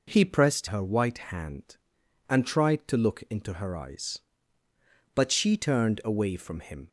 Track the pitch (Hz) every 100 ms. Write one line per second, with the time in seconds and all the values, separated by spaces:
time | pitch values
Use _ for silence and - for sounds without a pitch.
0 | - 214 185 - 143 - - 101 95 113
1 | 120 120 - 90 78 69 - - _ _
2 | _ _ - 131 123 160 151 151 - 123
3 | 110 - - 107 - 87 98 87 67 69
4 | - - _ _ _ _ _ _ _ _
5 | _ - 131 - 208 214 - 131 113 104
6 | 113 104 104 90 - 82 - 76 65